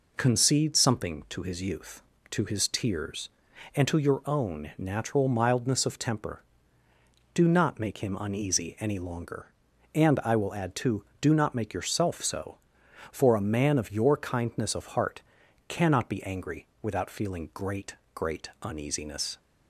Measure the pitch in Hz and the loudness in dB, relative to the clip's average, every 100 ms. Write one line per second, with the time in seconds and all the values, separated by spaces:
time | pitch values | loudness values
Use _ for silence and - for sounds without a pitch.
0 | _ - 131 110 - 147 156 - 139 120 | _ 0 2 4 4 4 4 4 4 4
1 | 87 76 - - 87 87 95 80 - - | -2 -6 -10 -8 -6 -4 -4 -6 -10 -18
2 | _ _ _ - 104 101 - - 127 85 | _ _ _ -4 -2 -2 -2 0 -2 -2
3 | 76 - - _ _ - - - 135 160 | -4 -8 -14 _ _ -20 -4 2 4 4
4 | 143 135 - 147 107 78 73 - 95 104 | 2 2 0 -2 -2 -4 -8 -8 -4 -4
5 | - 143 135 117 117 123 120 131 120 - | 0 2 2 4 4 4 0 0 -2 -4
6 | - 107 - 73 _ _ _ _ _ _ | -4 -4 -6 -12 _ _ _ _ _ _
7 | _ _ _ - 170 175 160 - 107 - | _ _ _ 2 4 6 2 0 -6 -4
8 | 104 95 101 98 101 87 82 - 110 98 | -6 -4 -4 -4 -2 -2 -4 -6 -4 -4
9 | 90 85 82 - - _ _ _ _ 156 | -6 -8 -10 -12 -14 _ _ _ _ 4
10 | 156 127 113 113 98 104 92 - 135 104 | 4 4 2 2 0 -4 -6 -2 0 -2
11 | - _ 147 156 147 120 107 90 - - | -6 _ 2 4 2 -2 -4 -6 -4 0
12 | 170 - - - - - _ _ _ - | -2 -2 -6 -6 -10 -16 _ _ _ -20
13 | - - 131 110 101 113 143 143 101 107 | -18 2 4 4 2 2 4 2 0 2
14 | 123 147 - 123 117 - 110 - - - | 2 2 0 -2 -2 -2 -4 -4 -4 -2
15 | 101 - _ _ _ _ _ - 170 135 | -2 -4 _ _ _ _ _ 2 4 4
16 | - 98 98 95 90 85 - _ 110 95 | 2 -6 -6 -8 -8 -10 -12 _ -4 -2
17 | - - 104 92 76 - 98 98 - - | -4 -4 -6 -4 -8 -6 -6 -6 -10 -18
18 | _ - 82 78 - _ - 76 73 - | _ -4 -4 -4 -10 _ -10 -8 -6 -6
19 | 76 71 - - _ _ | -6 -6 -8 -8 _ _